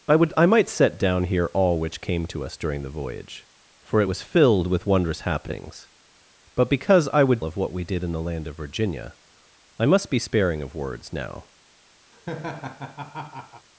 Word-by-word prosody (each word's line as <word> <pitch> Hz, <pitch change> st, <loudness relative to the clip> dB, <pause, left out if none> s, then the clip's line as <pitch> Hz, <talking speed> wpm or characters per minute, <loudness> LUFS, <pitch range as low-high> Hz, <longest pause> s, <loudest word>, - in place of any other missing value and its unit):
I 150 Hz, -, +6 dB
would 165 Hz, +2 st, +4 dB
I 165 Hz, -, +7 dB
might 215 Hz, +2 st, +6 dB
set -, -, +2 dB
down 90 Hz, -2 st, +1 dB
here 90 Hz, -2 st, -1 dB
all 90 Hz, -3 st, +2 dB
which 80 Hz, 0 st, -6 dB
came 85 Hz, -3 st, -3 dB
to 75 Hz, -5 st, -8 dB
us 65 Hz, -, -10 dB
during 70 Hz, -1 st, -4 dB
the 70 Hz, -, -9 dB
voyage, 70 Hz, -4 st, -10 dB, 0.3 s
for 110 Hz, -, +1 dB
it 100 Hz, -, +1 dB
was 95 Hz, 0 st, -4 dB
filled 115 Hz, -, +4 dB
with 90 Hz, +1 st, -1 dB
wondrous 90 Hz, -5 st, +1 dB
happenings; -, -, -7 dB, 0.7 s
but 125 Hz, -1 st, +2 dB
because 145 Hz, +3 st, +4 dB
I 150 Hz, -2 st, +5 dB
would 125 Hz, -7 st, +2 dB
of 80 Hz, 0 st, -7 dB
what -, -, -3 dB
we 90 Hz, 0 st, -5 dB
did 90 Hz, 0 st, -4 dB
in 85 Hz, -, -4 dB
the 80 Hz, -1 st, -4 dB
land 80 Hz, -1 st, -6 dB
of 75 Hz, 0 st, -11 dB
Virginia, 80 Hz, +4 st, -5 dB, 0.6 s
I -, -, +2 dB
must 195 Hz, +7 st, +4 dB
be 125 Hz, -, +1 dB
sparing 95 Hz, -9 st, 0 dB
of 70 Hz, -, -11 dB
words 65 Hz, -3 st, -9 dB
now. -, -, -9 dB
90 Hz, 185 wpm, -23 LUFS, 80-125 Hz, 0.7 s, I